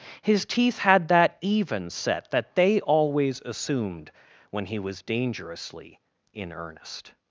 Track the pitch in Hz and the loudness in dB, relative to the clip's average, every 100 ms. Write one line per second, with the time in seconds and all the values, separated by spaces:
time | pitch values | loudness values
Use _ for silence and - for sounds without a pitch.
0 | - - - 208 - - 247 240 196 190 | -20 -4 2 2 2 2 2 2 4 4
1 | 160 175 170 - 196 214 185 104 87 - | 6 6 6 2 -2 0 0 -4 -6 -4
2 | - 85 _ 127 - - 185 214 - 156 | -2 -2 _ -4 0 2 4 4 2 2
3 | 151 143 139 127 123 117 - 135 104 85 | 2 2 0 -2 -8 -8 -2 -2 -2 -6
4 | 76 _ - - _ 104 95 107 95 95 | -14 _ -20 -20 _ -6 -4 -4 -6 -8
5 | - 113 127 107 82 82 - 82 85 _ | -4 -2 -2 -4 -10 -12 -14 -16 -18 _
6 | _ _ _ 107 98 82 82 78 - - | _ _ _ -12 -10 -10 -12 -14 -16 -16
7 | - _ _ | -18 _ _